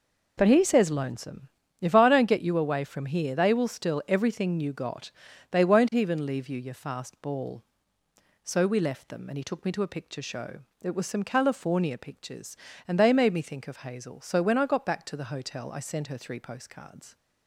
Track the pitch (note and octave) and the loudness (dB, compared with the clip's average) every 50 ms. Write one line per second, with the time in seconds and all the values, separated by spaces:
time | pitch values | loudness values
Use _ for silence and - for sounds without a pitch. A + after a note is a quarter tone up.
0 | _ _ _ _ _ _ _ - G3 G3+ B3+ E4+ F#4+ - - C4 G3+ D#3+ D3+ C#3+ | _ _ _ _ _ _ _ 4 6 6 8 6 6 6 6 4 4 4 0 -2
1 | C3+ B2+ B2 A#2+ - - - - C3 - _ _ _ _ _ _ F#3 E3+ G#3 A3 | -4 -4 -6 -10 -12 -14 -16 -16 -18 -20 _ _ _ _ _ _ -2 6 8 8
2 | A3+ B3+ C#4 C4+ B3 G3 A3 - - E3+ E3+ E3 D#3 D3 D3 C#3 C#3+ - - D3 | 8 8 8 6 6 4 2 0 2 0 0 0 0 0 -2 -4 -4 -6 -6 -8
3 | C#3 C3+ D3 F3 D#3 C3+ C3 D3+ F3 G3+ A3+ A#3+ B3 A3+ - - - F3 D3+ D3 | -6 -4 -4 -2 -2 -2 0 2 2 2 4 2 0 -2 -4 -4 -4 -2 -2 -2
4 | - - F#3+ F#3+ A3 A#3 - - G3+ F3+ F3 E3 D3 C#3+ C#3 - C3 A#2 - - | -2 -2 0 2 2 0 0 -2 -2 -2 -2 -2 -2 -4 -4 -6 -8 -8 -8 -10
5 | - - _ _ - - - - - _ - F3+ F3+ F3 G3+ A3 B3 A#3 A#3 A#3+ | -14 -18 _ _ -20 -20 -20 -20 -12 _ 2 2 6 8 8 6 6 4 2 0
6 | A3 E3+ E3+ D#3 D3 C#3 C3+ C3+ B2+ C3+ C3+ B2 B2 C3 B2 - - D3 B2+ B2+ | 0 0 -2 -2 -2 -2 -4 -4 -4 -6 -8 -8 -8 -10 -14 -10 -10 -8 -8 -8
7 | B2+ - _ _ - C#3+ C#3+ C3+ B2+ B2+ B2+ A#2+ _ _ _ _ _ _ _ _ | -10 -12 _ _ -8 -6 -6 -6 -6 -8 -10 -12 _ _ _ _ _ _ _ _
8 | _ _ _ _ _ _ _ _ _ - - F3 F3+ G3 A3 G#3+ E3+ D3 C3 - | _ _ _ _ _ _ _ _ _ -4 0 2 2 2 2 2 0 0 -4 -6
9 | - _ - A#2+ B2 B2+ C#3 C#3+ C3+ - F3+ D#3+ - F#3+ F3+ G3+ G3+ F3 - E3 | -12 _ -14 -12 -10 -8 -8 -8 -6 -8 -10 -6 -6 -6 -4 -4 -6 -4 -6 -12
10 | - _ - D3 C3+ - - B2 A#2 C3 C3 C#3+ C#3 _ _ _ - A3 A3 G3 | -12 _ -12 -12 -10 -8 -8 -8 -10 -10 -12 -16 -20 _ _ _ -8 -6 -4 -4
11 | F#3 - - G3+ G3 - - C4 C4+ C#4 B3+ - - E3 F3 F3+ F3+ D3+ B2 - | -4 -4 -4 -4 -4 0 0 2 2 2 -2 -2 -2 0 0 0 0 -2 -4 -6
12 | - C#3+ - _ - - B2+ A#2 A2 - - _ - - - - - - F3+ F3+ | -12 -16 -18 _ -16 -16 -16 -14 -14 -18 -18 _ -20 -20 -20 -18 -8 -4 2 4
13 | G#3 A#3 B3+ C4+ B3+ A3 F3 E3+ D#3 - D3 C3+ - - C3+ - - C3 B2 B2 | 6 6 6 6 4 2 2 0 -4 -6 -10 -12 -10 -12 -14 -12 -12 -12 -12 -12
14 | B2 C3+ - - - - - F3 F3 G3+ A#3 B3+ C#4 C4+ C#4+ B3+ - F#3+ D#3+ - | -14 -16 -18 -16 -8 0 0 2 2 4 2 2 2 2 0 0 0 -2 -4 -4
15 | _ - - C#3+ C#3 A2+ D3 C3+ B2+ - - C3 A#2+ - - C#3+ - - - D#3 | _ -12 -10 -8 -8 -8 -8 -8 -8 -8 -10 -8 -10 -8 -10 -10 -8 -6 -6 -6
16 | D3 C#3+ C#3+ B2 - - B2+ A#2+ - - A#2 B2+ - - - - - - - - | -6 -6 -10 -12 -10 -10 -10 -10 -10 -12 -14 -14 -14 -18 -18 -18 -18 -18 -20 -20
17 | - - _ _ _ _ _ _ _ | -20 -20 _ _ _ _ _ _ _